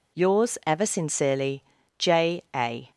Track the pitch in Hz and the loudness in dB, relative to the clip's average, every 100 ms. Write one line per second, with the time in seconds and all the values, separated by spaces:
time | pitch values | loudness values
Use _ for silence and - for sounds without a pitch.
0 | _ - 185 202 233 - - 156 208 - | _ 0 2 4 0 -2 -2 0 0 -2
1 | 156 - 143 135 135 139 _ _ _ _ | -4 0 0 0 -2 -6 _ _ _ _
2 | 180 165 165 175 _ 135 117 117 123 | 2 2 2 -2 _ -4 -4 -6 -12